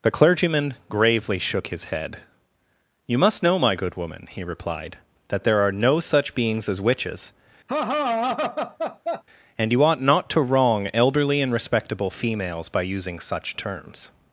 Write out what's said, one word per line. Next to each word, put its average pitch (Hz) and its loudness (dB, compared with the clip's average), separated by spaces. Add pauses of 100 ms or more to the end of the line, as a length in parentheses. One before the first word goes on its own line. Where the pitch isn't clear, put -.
The 113 2
clergyman 151 4 (140)
gravely 107 2
shook - -4
his 87 -8
head. 78 -6 (880)
"You 123 0
must 190 2
know, 175 2
my 117 4
good 90 -4
woman," 82 -8
he 92 -10
replied, 80 -8 (280)
"that 101 -4
there 110 4
are 101 4
no 120 4
such - 0
beings 113 -2
as 95 -2
witches, 98 -2 (2250)
and 110 0
you 123 4
ought 151 2
not 143 2
to 160 2
wrong 123 2
elderly 143 2
and 131 0
respectable 107 -2
females 92 -4
by 95 0
using 92 -4
such - -6
terms. - -10 (220)